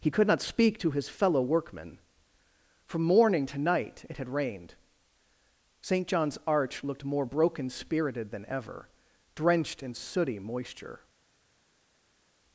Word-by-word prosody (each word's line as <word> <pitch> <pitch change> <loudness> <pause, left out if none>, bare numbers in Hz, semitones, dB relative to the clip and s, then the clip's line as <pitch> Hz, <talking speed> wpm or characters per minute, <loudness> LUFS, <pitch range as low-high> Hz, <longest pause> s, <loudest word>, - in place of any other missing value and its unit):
He 155 - +1
could 215 +5 +3
not - - +5
speak 225 -2 +3
to 165 -5 0
his 140 -1 -2
fellow 170 -10 +2
workmen. 110 - -2 0.9
From 165 - -3
morning 180 -5 +6
to 140 +1 -9
night 170 +3 0
it - - -11
had 135 -3 -7
rained. 125 -11 -4 1.1
Saint 185 -1 0
John's 160 -6 0
Arch 150 -5 0
looked 140 0 -6
more 140 0 -1
broken 150 +1 0
spirited 130 -7 -3
than 100 +1 -10
ever, 135 -3 -8 0.5
drenched 165 -3 +1
in 125 -2 -8
sooty 130 - -2
moisture. 120 +5 -9
145 Hz, 135 wpm, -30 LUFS, 130-170 Hz, 1.1 s, morning